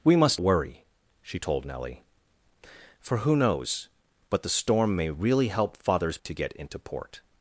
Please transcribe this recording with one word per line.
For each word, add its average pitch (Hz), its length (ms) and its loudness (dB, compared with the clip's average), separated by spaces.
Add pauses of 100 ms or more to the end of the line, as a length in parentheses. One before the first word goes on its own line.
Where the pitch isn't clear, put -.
"We 160 120 8
must 156 260 4
worry," 85 420 2 (400)
she - 160 -10
told 67 260 -2
Nellie, 64 380 -10 (960)
"for 120 180 -4
who 143 160 2
knows 95 540 0 (400)
but - 140 0
the - 60 -6
storm 110 460 2
may 80 160 -2
really 117 380 0
help 101 280 -2
father's 85 460 -2
to - 100 -10
get 76 200 -6
into 76 260 -12
port?" - 420 -12 (200)